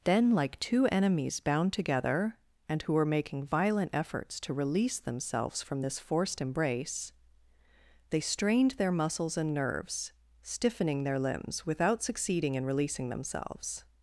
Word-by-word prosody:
Then, 220 +7 +6
like 145 - +2
two 255 +2 +4
enemies 190 - +2
bound 160 +6 +2
together, 185 - 0 0.3
and 155 0 -1
who 160 - -1
were 155 0 +5
making 150 -2 -1
violent 195 +4 +2
efforts 155 +2 -3
to 145 - -4
release 150 - +1
themselves 120 -1 -3
from 140 -2 -5
this 135 0 -2
forced 165 +1 -1
embrace, 130 - -2 1.0
they 160 - +2
strained 230 +10 +4
their 195 -7 +1
muscles 160 0 0
and 155 -2 0
nerves, 140 -3 -2 0.3
stiffening 165 - 0
their 135 -1 0
limbs 135 +5 -3
without 170 +9 +2
succeeding 170 - 0
in 130 0 -2
releasing 135 -2 -1
themselves. 130 +2 -6
155 Hz, 140 wpm, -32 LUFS, 140-195 Hz, 1.0 s, Then